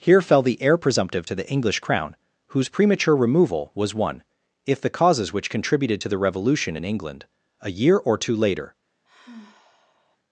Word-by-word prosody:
Here 185 +2 +6
fell 150 -6 +5
the 125 -4 -1
Heir 145 +5 +4
Presumptive 110 - -1
to 95 - -7
the 95 - -6
English 135 -4 -1
crown, - - -3 0.3
whose 130 -2 -2
premature 190 -6 +3
removal 125 - +1
was 105 0 -3
one 100 - -4 0.4
if 135 -1 -1
the - - -2
causes 170 -7 +2
which 100 - -4
contributed 115 -3 -1
to - - -6
the 100 -2 -2
revolution 95 - -1
in 80 - -9
England, 85 -8 -7 0.4
a 105 - -7
year 130 - +4
or 110 - 0
two 120 - -2
later. 105 -4 -2
115 Hz, 170 wpm, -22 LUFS, 100-150 Hz, 0.4 s, Here